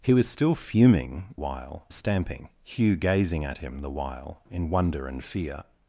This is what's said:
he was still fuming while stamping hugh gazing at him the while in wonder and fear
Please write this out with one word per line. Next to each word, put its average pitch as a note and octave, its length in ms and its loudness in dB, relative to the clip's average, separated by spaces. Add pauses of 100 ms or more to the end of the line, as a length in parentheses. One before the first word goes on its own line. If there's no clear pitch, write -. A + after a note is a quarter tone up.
he B2+ 120 4
was A#2+ 120 4
still D#3+ 280 0
fuming F#2 800 4
while C#2 560 -8
stamping F2+ 560 -2 (160)
hugh G#2+ 320 2
gazing F2+ 480 0
at C2+ 140 -6
him C2+ 220 -10
the C#2+ 100 -8
while C2+ 580 -10
in F2 220 -4
wonder D#2+ 380 0
and C2 160 -10
fear C#2+ 400 -8 (240)